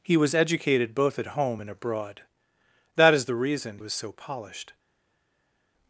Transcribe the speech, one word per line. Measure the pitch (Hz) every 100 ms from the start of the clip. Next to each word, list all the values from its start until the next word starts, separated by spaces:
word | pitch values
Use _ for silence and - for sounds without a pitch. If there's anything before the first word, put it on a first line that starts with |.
He | - 170
was | 151
educated | 165 160 165 - 131 117
both | 113 143 131
at | 110 143
home | 135 110
and | 104
abroad. | 98 120 110 104 101 - _ _ _ _ _ _
That | - 160
is | 151
the | 123
reason | 120 135 147 117 101
was | 104
so | - 107
polished. | - - 135 98 - - _ _ _ _ _ _ _ _ _ _ _